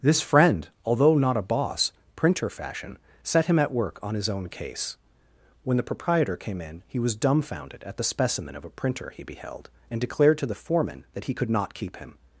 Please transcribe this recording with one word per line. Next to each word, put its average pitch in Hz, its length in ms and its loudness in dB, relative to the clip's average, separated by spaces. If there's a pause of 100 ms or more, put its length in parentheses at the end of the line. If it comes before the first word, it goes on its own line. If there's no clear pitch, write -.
This 147 200 4
friend, 143 460 6 (160)
although 139 340 4
not 131 200 2
a 107 40 0
'boss,' 113 500 -2 (240)
printer 160 340 2
fashion 67 480 -10 (260)
set - 220 2
him 165 140 4
at 151 120 2
work 117 300 -2
on 104 140 -4
his 104 140 -2
own 95 200 -4
case. - 480 -10 (680)
When 127 140 2
the 120 60 2
proprietor 165 520 0
came 95 240 -6
in 82 280 -12
he - 100 -6
was 117 180 0
dumbfounded 135 680 0
at - 140 -10
the 117 60 -4
specimen 85 520 -2
of 73 100 -10
a - 40 -12
printer - 460 -4
he 71 80 -12
beheld, - 460 -12 (220)
and 117 100 -2
declared 147 380 4
to 139 80 -4
the 110 80 -6
foreman 139 580 -4
that - 120 -8
he 127 100 -2
could 113 160 -2
not 104 240 0
keep - 220 -8
him. - 200 -16 (240)